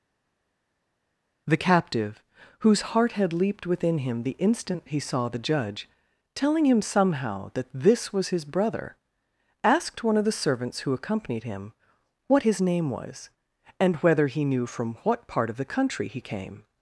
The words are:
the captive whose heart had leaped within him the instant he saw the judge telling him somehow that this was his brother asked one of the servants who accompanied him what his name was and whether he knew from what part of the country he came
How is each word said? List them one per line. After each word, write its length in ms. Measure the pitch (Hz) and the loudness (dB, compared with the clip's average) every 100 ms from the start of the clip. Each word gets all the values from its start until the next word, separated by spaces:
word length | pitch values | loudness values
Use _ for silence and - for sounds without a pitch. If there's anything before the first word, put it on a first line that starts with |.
| _ _ _ _ _ _ _ _ _ _ _ _ _ _ - | _ _ _ _ _ _ _ _ _ _ _ _ _ _ -2
the 100 | 160 | 0
captive 680 | 185 175 - 120 104 107 _ _ - _ | 4 4 2 -4 -4 -8 _ _ -20 _
whose 360 | 220 208 - 226 | 4 4 2 0
heart 160 | 233 | 0
had 200 | 202 185 | 0 -2
leaped 360 | 170 196 202 175 | 2 0 -2 -4
within 320 | 175 170 165 | 0 0 0
him 240 | 131 117 | -2 -4
the 120 | 120 - | -4 0
instant 420 | 190 233 - 180 - | 0 0 -2 -6 -4
he 120 | 151 | -6
saw 300 | - 135 120 | -2 -4 -2
the 100 | 117 | -4
judge 500 | 117 156 107 104 - _ _ _ _ | -2 -2 -2 -8 -16 _ _ _ _
telling 320 | - 285 320 285 | -4 0 2 4
him 160 | 233 | 4
somehow 720 | - 202 190 143 127 98 101 | 4 2 2 0 -4 -8 -8
that 140 | - - | -8 -8
this 400 | 131 156 233 - | 2 4 4 0
was 180 | 196 185 | -4 -2
his 140 | 180 | -4
brother 520 | 147 175 220 156 - - _ _ _ _ _ _ | -4 -2 -2 -4 -10 -16 _ _ _ _ _ _
asked 400 | 208 311 - - | 2 2 0 -4
one 140 | 226 214 | 0 2
of 80 | 214 | 2
the 60 | |
servants 480 | - 156 120 123 - | 0 0 0 -2 -4
who 140 | - | -4
accompanied 500 | 127 - 214 - 113 | -4 -2 -4 -2 -6
him 300 | 117 98 101 _ _ _ _ _ _ | -6 -8 -10 _ _ _ _ _ _
what 180 | 277 | 4
his 200 | 220 202 | 4 2
name 300 | 185 175 160 | 0 0 -2
was 380 | 101 107 - - _ _ _ _ _ | -4 -8 -14 -20 _ _ _ _ _
and 200 | 185 156 | 0 4
whether 300 | 175 151 143 | 4 4 2
he 180 | 151 | 0
knew 220 | 143 131 120 | 0 0 -2
from 280 | - 117 117 | -4 -6 -4
what 240 | 208 233 - | -2 -4 -4
part 220 | 139 113 | -2 -2
of 80 | 110 | -4
the 80 | |
country 420 | 135 - 269 - 104 | -6 -2 -2 -2 -6
he 140 | 127 | -8
came 420 | - 104 95 104 _ _ | -8 -8 -8 -14 _ _